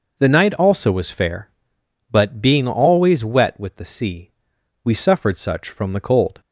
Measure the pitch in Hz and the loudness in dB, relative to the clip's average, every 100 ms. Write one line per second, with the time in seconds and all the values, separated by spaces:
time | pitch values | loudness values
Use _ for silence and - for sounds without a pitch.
0 | _ _ 139 151 202 - 190 196 113 92 | _ _ 2 4 2 2 0 2 0 -2
1 | - - 87 92 - _ _ _ _ _ | -6 -4 -4 -4 -16 _ _ _ _ _
2 | _ 107 104 110 127 143 127 123 151 180 | _ 0 0 0 0 2 0 0 2 4
3 | 180 160 110 127 120 - 98 _ 101 - | 2 0 0 0 0 -2 -12 _ -20 -8
4 | 110 85 90 _ _ _ _ _ 117 113 | -6 -6 -18 _ _ _ _ _ -4 0
5 | - 190 107 92 - 85 - - 98 98 | 2 2 0 -4 -6 -8 -10 -10 -6 -6
6 | - 127 95 - _ | 0 0 0 -6 _